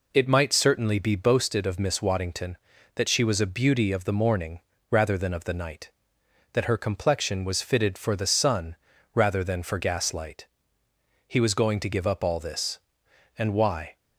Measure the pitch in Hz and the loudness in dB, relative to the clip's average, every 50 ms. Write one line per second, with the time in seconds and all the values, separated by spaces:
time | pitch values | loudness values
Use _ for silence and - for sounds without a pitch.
0 | _ _ - 139 127 131 131 135 147 - - - - 139 139 - 117 107 104 101 | _ _ 2 2 4 6 4 4 4 4 2 4 4 4 4 4 2 0 0 2
1 | 87 110 104 92 - 123 123 127 - - - 107 95 98 92 90 98 92 - - | 2 0 0 2 4 4 4 4 2 0 -2 -2 -2 -2 -2 0 -2 -2 -2 0
2 | 107 95 92 92 90 87 85 - 90 90 90 _ _ _ _ - - _ _ - | 0 0 0 0 -2 -6 -6 -8 -8 -8 -10 _ _ _ _ -20 -20 _ _ -4
3 | 120 - - - 120 113 107 98 107 95 92 117 127 139 139 120 110 98 95 92 | -2 0 2 2 2 2 2 2 0 -2 -2 0 2 2 4 4 2 0 0 -2
4 | - - 101 104 110 117 110 95 82 80 82 - _ _ _ _ _ _ - 107 | -2 -2 0 2 2 2 2 0 -2 -6 -10 -14 _ _ _ _ _ _ 2 2
5 | 107 101 101 90 95 92 90 85 - - 87 87 85 82 78 - - - _ _ | 4 2 0 -2 -2 -2 -4 -4 -4 -6 -6 -6 -6 -8 -10 -14 -18 -20 _ _
6 | _ _ _ _ _ _ _ _ _ _ - 120 - - 117 - - 110 101 - | _ _ _ _ _ _ _ _ _ _ -4 -4 0 0 -2 -2 -2 -6 -6 0
7 | - 151 143 - - - 101 95 95 92 92 - - - - 120 110 101 92 - | 0 0 0 0 -2 -4 -4 -4 -4 -4 -4 -4 -2 -2 0 0 0 0 -2 -4
8 | - 113 104 92 98 - - - - 143 120 92 82 82 82 _ _ _ _ _ | -4 -4 -4 -2 -2 -2 0 0 2 0 0 -2 -4 -8 -14 _ _ _ _ _
9 | _ _ _ 117 107 104 95 95 92 92 92 90 87 - 104 92 - 92 87 85 | _ _ _ 2 2 2 2 -2 -2 -2 -4 -4 -4 -6 -6 -2 -2 -2 -2 -2
10 | - - - 82 80 78 76 - - _ _ _ _ _ _ _ _ _ _ _ | -4 -6 -6 -8 -10 -12 -14 -20 -20 _ _ _ _ _ _ _ _ _ _ _
11 | _ _ _ _ _ _ - 135 117 110 101 - 113 110 107 101 - 101 92 95 | _ _ _ _ _ _ 0 2 2 2 2 2 0 0 0 -2 -4 -2 -4 -2
12 | 87 104 95 - - 90 85 82 80 82 76 - - - - - _ _ _ _ | 0 -2 -2 0 -2 -2 -2 -2 -6 -8 -8 -6 -6 -8 -8 -10 _ _ _ _
13 | _ _ _ _ _ _ _ - 113 110 98 104 110 104 90 80 78 - - _ | _ _ _ _ _ _ _ -4 -2 0 2 2 2 2 2 -4 -8 -12 -16 _
14 | _ _ _ | _ _ _